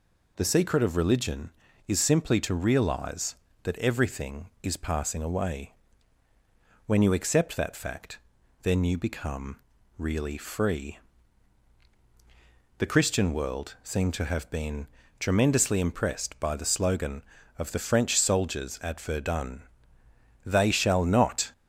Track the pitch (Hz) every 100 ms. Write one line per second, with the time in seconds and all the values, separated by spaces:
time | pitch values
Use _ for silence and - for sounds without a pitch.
0 | _ _ _ - 95 165 180 151 110 85
1 | 85 123 87 69 80 _ _ _ - 101
2 | - 156 - 113 - 87 101 131 95 65
3 | 69 - - - _ _ - - 123 120
4 | 123 - 69 69 87 _ 95 - - 78
5 | 76 82 80 92 95 71 69 _ _ _
6 | _ _ _ _ _ _ _ _ - 104
7 | 101 92 - 156 170 - 80 - 69 67
8 | - - _ _ _ _ 92 90 87 90
9 | 113 - 82 69 67 67 _ _ _ -
10 | 80 78 73 73 - - 107 78 69 -
11 | _ _ _ _ _ _ _ _ _ _
12 | _ _ _ - - _ _ _ - 156
13 | 151 - 90 76 67 65 71 - - 101
14 | 92 - 78 85 - 80 76 73 71 -
15 | _ _ - 95 139 131 - 101 87 -
16 | 98 - - - 78 73 76 - 92 92
17 | 73 69 - - - - 82 - - 117
18 | 117 - - 95 90 73 67 - 85 82
19 | - 76 71 82 65 65 - _ _ -
20 | - _ _ _ 95 98 104 - 104 92
21 | 87 107 104 - - _